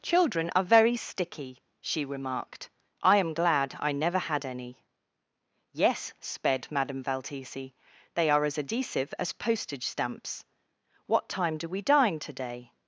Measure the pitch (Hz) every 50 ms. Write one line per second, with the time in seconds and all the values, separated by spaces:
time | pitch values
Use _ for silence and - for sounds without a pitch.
0 | - - - 359 359 262 - 165 160 170 - 185 185 175 226 226 220 233 240 233
1 | - - - - 180 - - - 139 131 127 - _ _ _ _ - - - 160
2 | 143 135 139 135 135 131 127 120 - _ - - - - _ _ _ _ _ _
3 | - 180 202 208 180 165 156 165 170 175 156 143 139 135 - - - 147 143 143
4 | 151 170 175 185 - - 156 143 - 131 123 127 123 123 127 _ _ _ _ _
5 | _ _ _ _ _ _ _ _ _ _ _ _ _ _ _ 143 175 220 240 -
6 | - - - _ - - - - - 143 135 131 - - 151 143 135 127 131 135
7 | 127 139 131 131 127 - 147 135 131 - - 135 135 131 _ _ _ _ - -
8 | _ _ _ - 165 156 147 147 147 147 143 - 143 135 220 247 262 - - 139
9 | 135 - - - 180 - - _ - - 240 214 - - 147 127 - - - -
10 | 131 123 120 - - - - - - _ _ _ _ _ _ _ _ _ _ _
11 | _ - 214 - - - - 196 180 165 156 151 165 160 175 196 196 - 285 294
12 | 254 208 165 151 - - 131 131 127 123 123 123 123 _ _ _ _